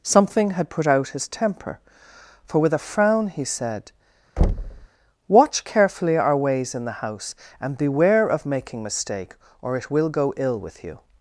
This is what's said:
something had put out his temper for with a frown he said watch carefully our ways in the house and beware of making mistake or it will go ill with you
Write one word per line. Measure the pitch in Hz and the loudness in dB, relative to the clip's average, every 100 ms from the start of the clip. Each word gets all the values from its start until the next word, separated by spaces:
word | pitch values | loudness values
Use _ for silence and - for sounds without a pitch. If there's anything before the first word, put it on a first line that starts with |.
something | - 202 196 - 208 | 6 4 6 0 0
had | 180 160 | -2 -4
put | - 151 | 0 4
out | 135 135 | 2 2
his | 139 - | -8 -10
temper | - 220 185 - - _ _ - - - _ | -4 -4 -4 -12 -14 _ _ -20 -20 -20 _
for | - 160 | -2 0
with | 156 | 2
a | 156 | 0
frown | - - 208 220 208 | -4 0 2 2 -2
he | 160 | -6
said | 131 - 120 107 - _ _ _ _ - - - - - - _ _ _ - | -8 -4 -4 -6 -10 _ _ _ _ 0 0 0 -8 -14 -20 _ _ _ 4
watch | 202 294 - | 6 6 0
carefully | - 220 196 - 170 160 | -2 2 2 2 0 2
our | 139 143 | 2 2
ways | 139 131 127 | 2 0 -2
in | 127 120 | -6 -8
the | - | -6
house | 113 104 - - - - | -8 -8 -12 -16 -20 -10
and | 131 135 | -8 -2
beware | 147 139 175 220 220 | -2 4 4 4 2
of | 147 143 | 0 -2
making | 135 - 120 | -6 -6 -10
mistake | 107 - - 101 90 - _ _ | -8 -8 -6 -8 -8 -16 _ _
or | 123 127 | -6 -6
it | - | -2
will | 147 160 | 0 0
go | 156 139 - | 0 -2 -2
ill | 135 113 | -2 -2
with | 82 - | -8 -12
you | 87 78 _ _ | -14 -14 _ _